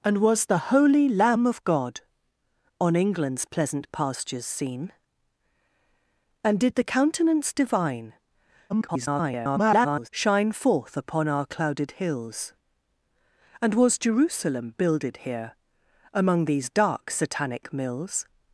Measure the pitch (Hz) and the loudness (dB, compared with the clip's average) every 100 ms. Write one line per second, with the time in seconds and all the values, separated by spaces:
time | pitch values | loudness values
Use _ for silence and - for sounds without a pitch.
0 | 208 202 220 220 - 180 - 269 285 285 | 0 2 2 2 2 0 4 4 6 6
1 | 285 190 226 233 240 226 - 156 123 - | 4 4 4 4 2 0 0 0 -2 -10
2 | _ _ _ _ _ _ _ _ 175 170 | _ _ _ _ _ _ _ _ 2 2
3 | 196 175 139 131 - - 147 143 143 - | 2 0 -4 -4 -6 -2 -2 -4 -8 -4
4 | 139 131 - 127 - - 139 123 165 _ | -4 -4 -8 -8 -8 -6 -6 -6 -10 _
5 | _ _ _ _ _ _ _ _ _ _ | _ _ _ _ _ _ _ _ _ _
6 | _ _ _ _ 214 208 247 - 240 254 | _ _ _ _ 0 2 2 0 -2 2
7 | 294 330 330 311 - - 262 208 165 120 | 2 2 2 2 0 -2 0 0 0 -4
8 | 113 - _ _ _ _ _ 214 - 156 | -10 -18 _ _ _ _ _ -4 -2 -4
9 | 135 143 156 123 123 139 214 214 240 147 | -2 -2 -2 -2 -2 2 4 4 2 -2
10 | - - 214 202 214 - 269 165 - 143 | -6 -4 0 2 0 0 0 0 -2 -10
11 | - 160 156 143 139 - 160 143 143 - | -4 -2 0 -2 -4 -4 -4 -2 -6 -4
12 | 185 135 113 - - _ _ _ _ _ | -4 -4 -8 -10 -12 _ _ _ _ _
13 | _ _ _ _ _ - 233 208 247 - | _ _ _ _ _ -2 0 4 4 4
14 | 233 226 320 - 170 127 117 - 180 156 | 0 2 2 0 -4 -4 -8 -2 0 0
15 | 131 - 131 120 113 - _ _ _ _ | -2 -8 -8 -8 -10 -16 _ _ _ _
16 | _ 202 190 175 151 143 127 - 208 131 | _ 0 2 2 2 0 0 0 2 0
17 | - - 156 - 139 120 - 139 131 123 | -6 -4 -4 -4 -6 -6 -8 -6 -6 -6
18 | 185 - - _ _ | -8 -8 -10 _ _